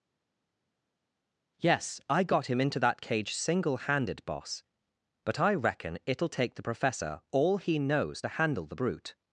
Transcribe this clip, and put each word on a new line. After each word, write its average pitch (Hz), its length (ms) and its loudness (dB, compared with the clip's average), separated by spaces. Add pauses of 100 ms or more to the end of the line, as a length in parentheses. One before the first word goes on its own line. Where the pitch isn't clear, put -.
(1600)
"Yes, - 500 0
I 165 140 4
got 160 240 2
him 123 120 2
into 139 220 2
that 120 200 4
cage 110 320 -2
single 160 440 0
handed, 123 480 -2
boss; - 400 -8 (580)
but - 160 -2
I 196 160 2
reckon 98 500 -2
it'll 139 240 0
take - 260 -2
the - 120 -6
Professor 110 540 -2 (100)
all 175 280 4
he 160 200 0
knows 135 420 0
to 117 80 -6
handle 139 360 0
the 78 120 -10
brute." 87 420 -4 (180)